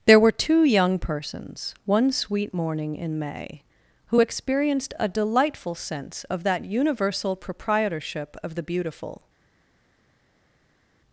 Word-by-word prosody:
There 220 0 +12
were 225 +1 +7
two 320 +7 +4
young 190 -9 +5
persons, 150 -4 -7
one 215 +6 +4
sweet 205 -6 -2
morning 155 -3 -3
in 155 -1 -5
May, 145 0 -8 0.5
who 235 +1 +5
experienced 270 +4 +1
a 215 - +1
delightful 215 - 0
sense 155 -4 -8
of 185 -2 -4
that 185 -3 0
universal 200 -6 0
proprietorship 185 -6 -3
of 160 - -7
the 170 - -4
Beautiful. 170 -1 -6
195 Hz, 120 wpm, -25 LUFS, 165-225 Hz, 0.5 s, There